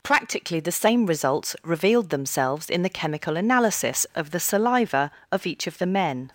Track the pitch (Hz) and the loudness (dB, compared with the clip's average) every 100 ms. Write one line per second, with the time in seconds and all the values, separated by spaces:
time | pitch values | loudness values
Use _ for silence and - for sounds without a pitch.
0 | - 285 - - - 165 160 - 220 240 | 2 0 0 -8 -4 -4 -2 0 2 4
1 | 202 156 135 147 - - 160 165 190 240 | 2 2 2 0 -2 -10 -4 0 4 4
2 | 180 147 135 - 131 147 - 180 185 - | 2 -4 -2 0 0 -2 -2 -2 -2 -2
3 | 160 151 - 160 214 254 226 - 127 - | -4 -4 -4 -2 2 4 2 2 -2 -2
4 | - - 151 170 - 202 233 247 220 139 | -4 -4 -4 -4 0 2 2 2 2 0
5 | 143 - _ 190 175 - - - 180 190 | -2 -6 _ -4 -4 -6 -8 -4 0 0
6 | 170 127 131 | 0 -4 -8